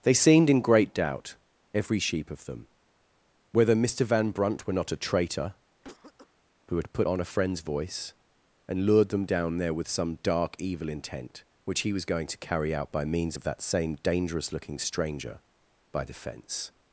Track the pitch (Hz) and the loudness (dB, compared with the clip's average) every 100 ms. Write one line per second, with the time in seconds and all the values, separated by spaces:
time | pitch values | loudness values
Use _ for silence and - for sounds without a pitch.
0 | - 123 160 160 156 135 117 113 101 - | 4 6 8 8 8 4 6 6 4 0
1 | 80 65 - - _ _ _ 104 101 107 | -2 -4 -10 -18 _ _ _ -4 0 -2
2 | - 82 78 73 - 60 57 _ _ _ | 0 -4 -6 -12 -12 -12 -14 _ _ _
3 | _ _ _ _ _ 113 113 113 120 - | _ _ _ _ _ 4 6 4 2 0
4 | 113 113 110 98 101 107 - 92 82 - | 2 2 2 0 0 0 -2 -2 -2 -6
5 | - 92 87 - 78 - _ _ - - | 0 0 0 -2 -6 -8 _ _ -20 -20
6 | 302 _ - _ _ _ - 85 78 - | -20 _ -20 _ _ _ -4 -4 -4 -2
7 | 90 92 85 - 92 90 80 73 87 - | 0 0 -2 0 0 -2 -4 -4 -4 -8
8 | - _ _ _ _ _ - 92 98 107 | -12 _ _ _ _ _ -6 -2 4 6
9 | 101 101 95 90 85 85 85 80 80 - | 6 0 0 0 0 -2 -2 -2 -4 -4
10 | 82 80 - 85 85 - 95 87 78 76 | -4 -2 0 0 -2 -4 -8 -6 -6 -8
11 | - 69 62 - _ _ - 90 107 98 | -10 -12 -12 -18 _ _ -6 -4 -2 -4
12 | 87 85 78 - - 82 78 76 71 76 | -2 -4 -4 -10 -4 -2 0 -2 -4 -4
13 | 76 85 85 76 78 - - 92 82 76 | -2 0 -2 -4 -6 -6 -4 -2 -2 -2
14 | 92 90 87 82 - 76 - 71 - - | -2 0 -2 -4 -6 -8 -8 -8 -6 -4
15 | 80 73 57 55 _ _ _ _ _ 73 | -4 -6 -10 -14 _ _ _ _ _ -8
16 | 64 62 - 57 - - - _ _ | -8 -10 -14 -14 -12 -12 -12 _ _